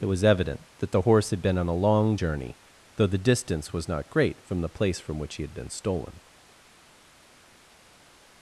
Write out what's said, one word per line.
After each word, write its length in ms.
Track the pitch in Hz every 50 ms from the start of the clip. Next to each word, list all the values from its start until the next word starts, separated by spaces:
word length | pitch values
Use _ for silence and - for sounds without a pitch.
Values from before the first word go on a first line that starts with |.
It 60 | -
was 160 | 98 95 87 98
evident 380 | 107 104 90 87 76 69 - - - _ -
that 120 | - -
the 120 | - 101 90
horse 260 | 123 113 107 101 -
had 140 | 110 92 85
been 160 | 98 92 92
on 80 | 87
a 80 | 85 85
long 420 | 87 95 104 107 107 107 110 107
journey, 420 | 95 92 80 76 71 65 58 58 _ - - _ - _ - -
though 100 | - 107
the 120 | 92 95
distance 560 | 95 95 127 123 - - - 92 78 76 - -
was 160 | 85 80 -
not 200 | 85 73 71 -
great 380 | - 160 139 87 71 - -
from 140 | - 98 87
the 80 | 82 80
place 320 | - - 110 98 87 -
from 180 | - - 76 78
which 160 | 76 73 -
he 80 | - 76
had 100 | 71 76
been 160 | 71 62 69
stolen. 520 | - - - 107 92 82 57 - - - _ _ _ _ _ _ _ _ _ - - _ _ _ _ - _ _ _ _ - _ _ _ - _ _ - - _ - _ _ _ _ _ - - - _ _ _ _ _